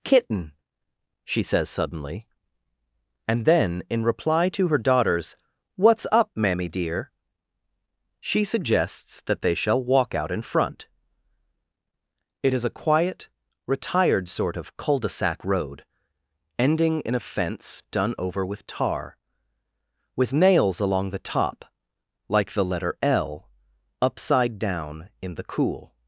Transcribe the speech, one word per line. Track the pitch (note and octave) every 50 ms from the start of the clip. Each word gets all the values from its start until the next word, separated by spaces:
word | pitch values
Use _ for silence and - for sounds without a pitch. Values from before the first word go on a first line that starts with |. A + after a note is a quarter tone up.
| _
"Kitten!" | - C4+ B3+ - _ A2 F#2+ E2 D2+ - _ _ _ _ _ _ _ _ _ _ _ _ _ _
she | - - A#2+ G2
says | - - F2+ D#2+ -
suddenly. | - - E2+ D2+ D#2+ D#2 C#2+ C#2+ D#2+ G#2 - _ _ _ _ _ _ _ _ _ _ _ _ _ _ _ _ _ _ _ _
And | - A2+ A#2+ A2
then | C#3+ E3+ E3 A2+ F2 E2+ F2+ F2+ _
in | A2+ A#2 A2+
reply | A#2 A2+ - - D#3 D#3 E3 F3 F#3
to | - - F#3+
her | E3 D#3
daughter's, | C3 A2 C3+ B2+ B2+ A2+ G2 F2 E2+ E2+ - - _ _ _ _ _ _ _ _
"What's | - F#3 A3+ A3+ - - -
up, | - A#3 A3+ _ _
mammy | - G#2+ G2 F2+ F2+ F2+ E2+
dear?" | - F#2 F2 D#2+ E2 F#2+ C3 _ _ _ _ _ _ _ _ _ _ _ _ _ _ _ _ _ _ _ _ _ _ _
she | - - - G#3 G#3
suggests | - - G#3+ D#3+ A2+ A2 F2+ E2 F#2+ - - - - - -
that | _ - G#2 -
they | - F2+ E2+
shall | - - G#2+ A2 C3
walk | B2 B2 C3 C3+ B2+ - -
out | D#2 D#2 E2
in | F#2 G#2
front | - - - E3+ A2+ - - - - _ _ _ _ _ _ _ _ _ _ _ _ _ _ _ _ _ _ _ _ _ _ _ _ _ _ _ _ _ _ _
it | - C3+ B2
is | B2 A2
a | A2+ _
quiet, | - - D#3 D3+ D#3 F3 F#3 F#3 - - _ _ _ _ _ _ _ _
retired | - C3+ C3+ - - - F3+ F#3 D#3+ A#2 G2 F#2 F2
sort | - - G2+ F2 E2
of | F2 D#2 - _
cul | - - - C#3+
de | C3 A2 G2+
sac | - - G2+ F2 E2 - -
road, | F#2+ G2 F#2 D#2 C2+ C#2 - - _ _ _ _ _ _ _ _ _ _ _ _ _ _
ending | - B2 C#3 D#3+ D#3 E3 D#3+ D#3+ D#3+
in | - - B2
a | A#2+
fence | - - - G#2+ F2+ E2 F2+ - - - - - _ _
done | - G2+ F#2+ A2 A2+
over | - F2+ F#2 E2+ G2 F#2+
with | F#2 G2+ - -
tar, | - - - C3+ G#2+ E2+ C#2+ D2 D2 - _ _ _ _ _ _ _ _ _ _ _ _ _ _ _ _ _ _ _ _
with | - B2+ A#2+
nails | C3 D3+ F3 F#3+ F#3+ D#3+ A2 G2 F2+ -
along | G#2 F#2+ F#2+ F#2+ G2 G2
the | F#2 F#2+ _
top | - - C#3+ G2 C#2 - _ - _ _ _ _ _ _ _ _ _ _ _ _ _
like | G#2 G#2+ G2+ - -
the | G#2+ F#2+
letter | F2+ F#2 E2+ F2+ F2 - _
L | - C#3+ C3+ G2 D2+ C#2+ D2+ D#2 - _ _ _ _ _ _ _ _ _ _ _
upside | - C3 _ - - - D3+ B2+ B2 A#2+ A2+
down | G2 A2 G2+ F#2 E2+ D#2 D2+ D2+ D#2 E2+ - _ _
in | - F#2 E2+
the | - -
cool. | - - - C#3+ G#2 D2 - - - _ _ _